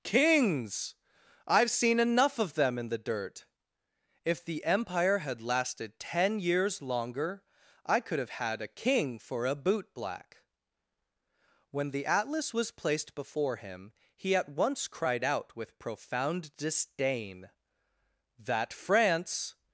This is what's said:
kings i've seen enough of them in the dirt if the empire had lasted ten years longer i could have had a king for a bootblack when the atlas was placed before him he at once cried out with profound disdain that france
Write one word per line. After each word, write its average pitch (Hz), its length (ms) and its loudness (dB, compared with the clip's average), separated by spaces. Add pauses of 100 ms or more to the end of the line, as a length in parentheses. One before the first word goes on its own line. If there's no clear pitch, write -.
kings 220 920 2 (520)
i've 226 240 4
seen 233 280 4
enough 240 400 4
of 185 140 -2
them 131 240 2
in 120 120 -6
the 113 80 0
dirt 104 480 -6 (800)
if 170 220 0
the 160 180 -6
empire 185 560 2
had 135 220 -6
lasted 120 580 -4
ten 196 400 0
years 180 420 0
longer 127 640 -4 (420)
i 208 140 2
could 180 200 -2
have 123 100 -4
had 110 320 -4
a 107 60 -6
king 165 520 0
for 123 260 -4
a 135 100 0
bootblack 131 880 -4 (1200)
when 143 220 -2
the 139 140 -4
atlas 240 460 0
was 226 200 -2
placed - 420 -2
before 139 440 -2
him 95 340 -14 (240)
he 190 180 0
at 185 160 0
once 202 380 -2
cried 123 360 -2
out 131 320 -2
with 113 220 -8
profound 139 800 -4
disdain 123 920 -4 (880)
that 113 360 -2
france 185 840 2 (180)